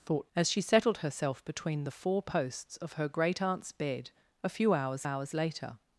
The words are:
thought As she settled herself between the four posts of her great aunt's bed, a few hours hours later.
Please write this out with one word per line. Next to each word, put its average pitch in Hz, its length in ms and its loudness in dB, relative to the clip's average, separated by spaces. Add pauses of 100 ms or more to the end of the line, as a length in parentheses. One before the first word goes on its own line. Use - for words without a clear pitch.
thought - 300 -2
As - 160 2
she 208 100 2
settled 220 380 4
herself 143 460 -2
between 151 400 -4
the 139 60 -4
four 190 300 0
posts - 560 -2
of 165 160 -10
her 151 160 -2
great 165 320 0
aunt's 185 320 -2
bed, 131 380 -4 (320)
a 185 60 -2
few 220 240 4
hours 135 340 0
hours 139 320 -4
later. 151 460 -4 (200)